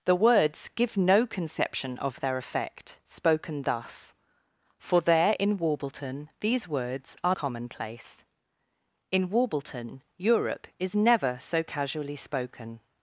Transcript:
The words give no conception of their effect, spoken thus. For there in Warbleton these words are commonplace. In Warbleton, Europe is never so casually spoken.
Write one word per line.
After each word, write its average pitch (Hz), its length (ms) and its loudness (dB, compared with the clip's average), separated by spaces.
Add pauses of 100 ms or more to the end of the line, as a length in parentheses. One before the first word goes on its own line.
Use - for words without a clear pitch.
The 185 100 4
words 185 520 4
give - 300 -2
no 196 300 6
conception 143 720 -4
of - 220 -4
their 135 140 0
effect, - 680 -6
spoken 156 560 0
thus. 123 540 -4 (640)
For - 200 2
there 165 400 4
in 208 180 2
Warbleton 147 800 -4
these 233 280 0
words 131 560 -4
are 180 120 2
commonplace. 120 920 -6 (880)
In 185 200 2
Warbleton, 139 720 -2 (140)
Europe 185 500 0 (100)
is 185 180 -4
never 208 460 2
so 165 240 0
casually 143 540 -4
spoken. 117 640 -6 (200)